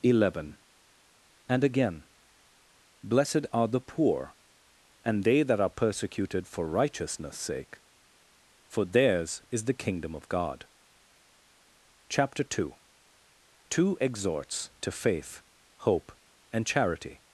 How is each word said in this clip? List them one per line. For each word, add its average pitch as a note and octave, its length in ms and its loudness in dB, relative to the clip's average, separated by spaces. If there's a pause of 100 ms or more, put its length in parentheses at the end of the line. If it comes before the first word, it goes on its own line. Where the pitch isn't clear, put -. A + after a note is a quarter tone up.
Eleven F2 540 4 (880)
And B2+ 160 2
again; B2 420 0 (960)
Blessed C#3 500 2
are A#2 140 2
the B2 140 0
poor, D#2+ 540 0 (720)
and G#2+ 180 0
they B2+ 200 4
that A#2+ 180 2
are F#2+ 80 2
persecuted G2 760 -2
for - 200 -4
righteousness D#2+ 720 -2
sake; - 440 -8 (880)
for - 160 0
theirs F#2 680 2
is A2 140 -4
the B2+ 120 -2
kingdom D#2+ 380 -4
of D2+ 120 -12
God. E2+ 380 -4 (1400)
CHAPTER - 340 0
two. D#2 300 -4 (960)
Two F#3 320 2
Exhorts G2 720 -4 (100)
to - 100 -4
Faith, - 520 -2 (320)
Hope, - 360 0 (400)
and A2+ 140 -2
Charity. - 560 -2 (140)